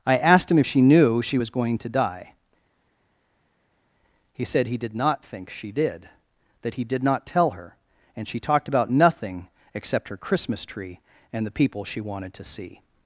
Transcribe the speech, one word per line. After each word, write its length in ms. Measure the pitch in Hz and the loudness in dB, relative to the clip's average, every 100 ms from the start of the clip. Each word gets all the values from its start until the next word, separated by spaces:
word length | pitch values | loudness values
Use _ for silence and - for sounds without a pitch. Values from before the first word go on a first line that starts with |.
I 120 | - 131 | 2 2
asked 320 | 160 180 - | 6 6 6
him 80 | 165 | 2
if 100 | |
she 160 | 127 139 | 4 4
knew 400 | 131 160 131 117 | 8 8 6 2
she 180 | 120 131 | -2 -2
was 140 | 113 | -2
going 280 | 127 117 113 | -4 -2 -4
to 100 | 117 | -4
die. 440 | 127 110 90 - _ _ _ _ _ _ _ _ _ _ _ _ _ _ _ _ _ _ _ _ | -2 -2 -6 -16 _ _ _ _ _ _ _ _ _ _ _ _ _ _ _ _ _ _ _ _
He 120 | - | -8
said 220 | 123 139 117 | -2 0 0
he 120 | 120 | -4
did 160 | 113 | -6
not 300 | 107 143 143 | -2 -2 -2
think 260 | - 101 90 | -10 -16 -14
she 220 | - 104 | -14 -8
did; 360 | 113 156 85 - _ _ _ _ _ | -4 -4 -4 -18 _ _ _ _ _
that 120 | 117 | -8
he 100 | 113 | -6
did 180 | 117 131 | -4 -2
not 240 | 135 131 - | 0 -2 -2
tell 260 | 180 165 | 0 0
her, 240 | 90 87 _ _ _ _ - | -2 -18 _ _ _ _ -12
and 120 | 104 | -8
she 120 | 117 | -8
talked 280 | - 147 - | 0 0 2
about 240 | 139 110 | 0 2
nothing 580 | 131 170 - 101 90 90 _ _ | 4 4 4 -10 -10 -14 _ _
except 340 | 107 - 127 - | -12 -4 -4 -4
her 80 | 101 | -14
Christmas 480 | - 190 - 104 | -4 -4 -2 -6
tree 360 | - 110 92 90 _ _ _ | -8 -12 -12 -14 _ _ _
and 140 | 113 110 | -6 -6
the 40 | |
people 340 | - 135 104 | 0 0 0
she 160 | 98 - | -8 -8
wanted 340 | 107 98 92 | -8 -8 -10
to 100 | - | -12
see. 380 | 90 - 90 90 _ _ | -12 -10 -12 -16 _ _